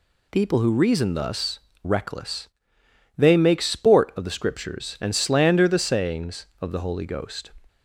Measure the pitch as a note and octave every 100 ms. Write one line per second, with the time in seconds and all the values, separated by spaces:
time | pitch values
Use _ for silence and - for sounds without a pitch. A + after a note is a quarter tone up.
0 | _ _ _ F#3+ G3+ A#2+ A#2 A2+ G#3 G#3+
1 | G#2 E2 C2 - - - _ _ F2 G2
2 | - - - - - _ _ _ _ _
3 | _ - D3 E3+ E3 E3 - - A3+ F#3
4 | - - F2+ - - - - - - -
5 | G2+ G#2 - C3+ D#3 F3 F3+ F3 - A#2
6 | F2+ D#2+ E2+ - - _ F2+ F2 F2 F2+
7 | F2 D2+ - - - - - _